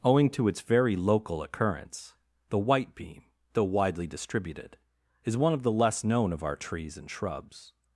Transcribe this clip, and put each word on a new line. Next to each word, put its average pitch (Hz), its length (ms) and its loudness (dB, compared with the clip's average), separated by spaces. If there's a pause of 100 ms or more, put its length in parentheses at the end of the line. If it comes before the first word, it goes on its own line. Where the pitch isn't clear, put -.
Owing 139 280 6
to 117 160 0
its 92 140 0
very 120 340 2
local 92 480 0
occurrence, - 720 -4 (340)
the 107 80 -2
White 127 380 0
Beam, - 300 -14 (280)
though 104 160 2
widely 92 380 0
distributed, 82 720 -8 (460)
is 113 120 -2
one 156 160 2
of 139 80 -4
the 123 100 2
less 110 320 2
known 110 300 2
of 76 80 -6
our 76 140 -4
trees 78 420 -10
and 73 120 -16
shrubs. - 640 -10 (220)